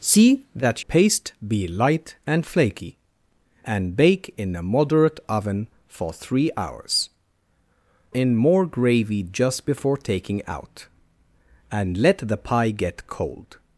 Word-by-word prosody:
See 255 +6 +7
that 115 -3 -1
paste 205 +6 +3
be 100 -5 -2
light 135 - 0
and 160 +2 +1
flaky, - - -1 0.6
and 95 -5 -4
bake 180 - +4
in 95 -5 -5
a - - -9
moderate 155 - +2
oven 105 0 -3 0.2
for 80 - -8
three 130 - -1
hours. 100 -6 -1 1.0
In 125 -1 +1
more 170 +11 +4
gravy 120 - +1
just 125 +8 -2
before 140 -1 -1
taking 100 -5 -4
out, - - -12 0.8
and 95 -4 -3
let 185 - +5
the 110 -4 -3
pie 115 +1 0
get 90 -5 -6
cold. - - -9
120 Hz, 125 wpm, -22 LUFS, 100-155 Hz, 1.0 s, See